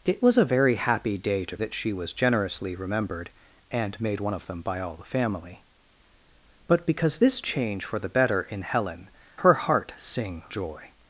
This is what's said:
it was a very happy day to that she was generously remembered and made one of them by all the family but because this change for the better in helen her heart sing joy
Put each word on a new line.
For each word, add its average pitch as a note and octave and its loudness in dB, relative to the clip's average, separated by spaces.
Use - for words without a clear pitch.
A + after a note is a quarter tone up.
it - 0
was B3 6
a G#3+ 6
very B2+ 4
happy A2 0
day G2 0
to F2 -10
that G#2+ -4
she - -2
was F2+ -4
generously G2+ 0
remembered F#2 -4
and A2 -4
made G#2 -2
one G2+ -2
of E2 -10
them F2 -8
by F#2 -4
all F2 -6
the E2 -18
family G2 -4
but E3+ 2
because D#3+ 0
this C4 4
change G#2+ -4
for G#2+ -4
the G2+ -4
better A2+ 2
in G2 -8
helen F2+ -4
her F3+ 6
heart - 0
sing F#2 -4
joy D#2+ -8